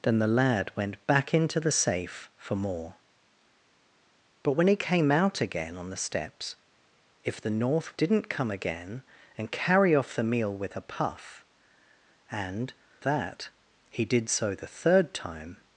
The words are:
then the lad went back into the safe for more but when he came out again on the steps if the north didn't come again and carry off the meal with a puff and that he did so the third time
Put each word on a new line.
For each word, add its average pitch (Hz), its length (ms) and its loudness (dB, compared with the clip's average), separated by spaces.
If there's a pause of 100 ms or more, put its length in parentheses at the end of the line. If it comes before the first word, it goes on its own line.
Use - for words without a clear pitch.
then 113 160 4
the 110 80 2
lad 117 480 2
went 101 300 -4
back 139 280 4
into 160 260 2
the 156 120 0
safe 90 680 -2
for - 180 -6
more 90 400 -4 (1500)
but 143 100 2
when 165 140 4
he 202 80 6
came 170 360 2
out 180 300 4
again 85 360 -4
on 90 120 -8
the 95 80 -8
steps - 580 -6 (680)
if - 180 -6
the 113 80 -4
north 123 460 0
didn't 202 320 2
come 117 240 -2
again 92 500 -6 (360)
and 110 140 -6
carry 180 440 4
off 131 200 0
the 117 80 0
meal 113 300 0
with 98 220 -6
a 117 60 -6
puff - 640 -8 (840)
and 104 440 -4 (260)
that 131 500 -4 (400)
he - 160 -2
did 117 240 0
so 104 260 -2
the - 120 -12
third 180 460 2
time 82 440 -10 (200)